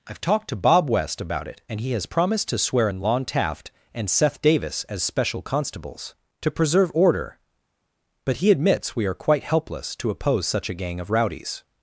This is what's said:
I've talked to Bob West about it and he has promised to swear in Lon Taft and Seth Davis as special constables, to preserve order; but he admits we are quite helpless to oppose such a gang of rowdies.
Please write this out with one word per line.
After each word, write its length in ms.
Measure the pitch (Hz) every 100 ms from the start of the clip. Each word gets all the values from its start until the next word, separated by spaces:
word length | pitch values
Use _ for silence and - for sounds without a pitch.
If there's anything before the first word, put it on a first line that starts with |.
| -
I've 140 | -
talked 260 | - 214 -
to 80 |
Bob 340 | 101 120 170 151
West 320 | 107 78 -
about 260 | 87 80 76
it 140 | - -
and 100 | 110
he 120 | 127
has 160 | 113 -
promised 420 | - 180 208 -
to 100 | -
swear 300 | - 127 110
in 140 | 92
Lon 240 | 98 127
Taft 480 | 131 147 87 76 - _ _
and 160 | - 110
Seth 320 | - 147 -
Davis 440 | 151 160 78 -
as 180 | - 101
special 400 | - - 120 -
constables, 720 | - 143 147 - 67 67 - _ _ _
to 120 | 156
preserve 400 | - 156 175 180
order; 460 | 156 185 95 60 - _ _ _ _ _ _ _ _
but 120 | - 120
he 160 | 196
admits 420 | 156 175 131 -
we 120 | - 98
are 80 |
quite 280 | 90 - 147
helpless 540 | - 160 - 73 - -
to 140 | 117
oppose 360 | 98 143 117 -
such 220 | 104 -
a 60 |
gang 260 | 90 90 87
of 100 | 90
rowdies. 540 | 110 110 76 - - _ _